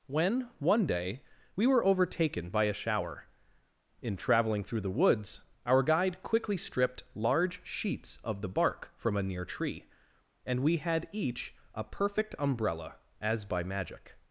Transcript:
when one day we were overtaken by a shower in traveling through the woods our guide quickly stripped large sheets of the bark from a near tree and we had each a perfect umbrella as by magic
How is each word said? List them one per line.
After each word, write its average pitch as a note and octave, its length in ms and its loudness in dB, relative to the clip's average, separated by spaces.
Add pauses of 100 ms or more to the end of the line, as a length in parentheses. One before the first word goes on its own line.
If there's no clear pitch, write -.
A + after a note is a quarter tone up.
when G3 420 0 (100)
one F#3+ 260 4
day F#2 380 -2 (340)
we A3 100 2
were C4 180 4
overtaken E3+ 640 2
by G#2+ 140 2
a G#2 80 2
shower F2+ 520 -4 (760)
in G#2+ 160 -2
traveling A2+ 460 2
through G#2+ 180 -2
the F#2+ 100 -2
woods A#2 580 0 (180)
our C3 160 4
guide E3+ 400 0
quickly A3 340 0
stripped - 460 -2 (120)
large C#3 520 0
sheets - 520 -4
of G2+ 220 -4
the G2+ 80 -4
bark - 480 -2
from G#2 200 0
a G2+ 60 0
near F2+ 220 -4
tree G#2 420 -6 (600)
and B2+ 160 -2
we E3 160 2
had E3 340 -2
each C#3+ 420 -4 (200)
a A2 100 -6
perfect G3+ 540 -4
umbrella G#2+ 600 -2 (220)
as A2 240 -2
by F2+ 180 -2
magic F#2+ 540 -6 (140)